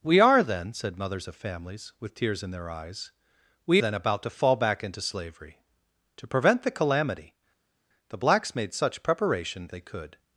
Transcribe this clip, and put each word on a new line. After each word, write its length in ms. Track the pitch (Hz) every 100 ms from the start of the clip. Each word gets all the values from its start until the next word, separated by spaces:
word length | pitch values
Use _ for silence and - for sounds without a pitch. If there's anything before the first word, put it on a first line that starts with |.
"We 160 | 156 180
are 220 | 233 269
then," 320 | 135 92 90
said 240 | - 104 90
mothers 300 | 95 95 90
of 80 |
families, 580 | - 107 87 87 104 - _
with 160 | 110
tears 260 | - 117 98
in 80 | 98
their 220 | 90 85
eyes, 400 | 82 80 95 - _ _ _ _ _ -
"we 160 | 185
then 160 | 110
about 300 | 101 110 104
to 80 | 113
fall 240 | - 135
back 300 | 123 113 101
into 160 | 104 -
slavery." 640 | - 101 85 80 78 _ _ _ _ _ _ -
To 120 | -
prevent 340 | 135 156 247
the 80 | 254
calamity, 640 | - 151 139 151 92 78 _ _ _ _ _ _ _ _
the 80 | 101
blacks 360 | 131 202 -
made 200 | 131 101
such 280 | - 135 -
preparation 680 | - 170 202 98 82 - 87
they 120 | 90
could. 380 | - 95 76 - _